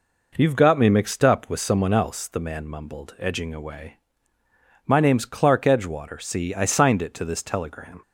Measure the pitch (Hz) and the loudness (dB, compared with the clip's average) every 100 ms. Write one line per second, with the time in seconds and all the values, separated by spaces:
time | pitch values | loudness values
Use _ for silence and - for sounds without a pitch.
0 | _ _ _ - 156 139 147 156 113 104 | _ _ _ 0 0 4 4 6 6 4
1 | - - 135 117 - 85 - 98 95 107 | 2 2 2 2 -2 -8 0 0 2 0
2 | 85 - - 90 82 78 78 76 76 73 | 0 -6 -10 -8 -6 -8 -10 -12 -12 -14
3 | 73 - 92 87 82 78 76 73 80 _ | -16 -8 -6 -6 -8 -10 -12 -14 -18 _
4 | _ _ _ _ _ _ _ _ - 139 | _ _ _ _ _ _ _ _ 0 2
5 | 151 123 - - 147 131 139 131 92 76 | 4 2 -2 0 2 4 4 2 0 -10
6 | 71 78 - 92 87 95 98 - 143 101 | -12 -14 -8 -6 -4 -2 -2 2 2 2
7 | 80 - 82 82 - 98 78 - - - | -2 -8 -6 -6 -6 -6 -6 -14 -20 -20
8 | _ | _